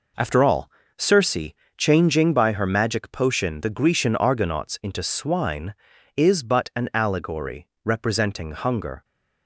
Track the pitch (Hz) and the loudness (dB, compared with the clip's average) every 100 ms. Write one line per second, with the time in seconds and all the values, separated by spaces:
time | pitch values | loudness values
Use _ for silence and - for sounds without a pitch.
0 | _ - 113 127 139 73 - _ _ - | _ -8 0 4 4 2 -4 _ _ -8
1 | - 208 185 85 78 _ _ - - 151 | 4 4 4 -4 -6 _ _ -4 4 4
2 | 170 143 160 131 110 104 95 98 113 110 | 6 4 2 4 2 2 0 2 0 -4
3 | - - 131 123 90 78 110 104 151 175 | -8 -2 -2 0 -4 -4 -6 0 0 2
4 | 123 110 117 127 90 78 - - 104 95 | 0 2 2 2 -2 -2 -6 -10 -8 -6
5 | - - 139 175 113 76 87 - _ _ | -6 -6 -4 -2 -2 -4 -8 -12 _ _
6 | _ - 165 185 117 123 - - 120 110 | _ 2 2 2 0 -2 0 -6 -4 0
7 | 110 92 - 78 69 65 - _ 107 113 | 0 -2 -4 -6 -6 -10 -16 _ -4 -2
8 | 117 104 104 - 82 76 127 120 76 65 | -2 0 -2 -4 -10 -6 -4 -4 -6 -12
9 | _ _ _ _ | _ _ _ _